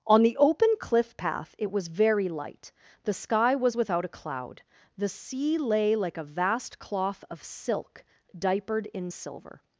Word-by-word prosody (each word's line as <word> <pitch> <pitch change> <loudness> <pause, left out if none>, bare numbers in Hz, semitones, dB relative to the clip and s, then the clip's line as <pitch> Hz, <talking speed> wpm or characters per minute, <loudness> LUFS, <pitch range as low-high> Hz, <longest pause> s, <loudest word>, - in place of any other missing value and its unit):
On 220 +1 +9
the 230 0 +5
open 315 +10 +6
cliff 235 0 +1
path 160 -1 -4
it 210 -2 -3
was 200 -4 -2
very 205 +3 +3
light. 155 -4 -9 0.3
The 210 - 0
sky 230 +6 +3
was 250 -3 +1
without 190 -7 0
a - - -4
cloud. 130 -6 -9 0.3
The 200 +1 -1
sea 285 - -2
lay 215 -6 +2
like 180 -5 -3
a 160 - -5
vast 180 +11 -2
cloth 195 -1 -3
of - - -12
silk, - - -5 0.3
diapered 200 +4 -1
in 180 -3 -6
silver. 175 - -12
210 Hz, 165 wpm, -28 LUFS, 180-230 Hz, 0.3 s, On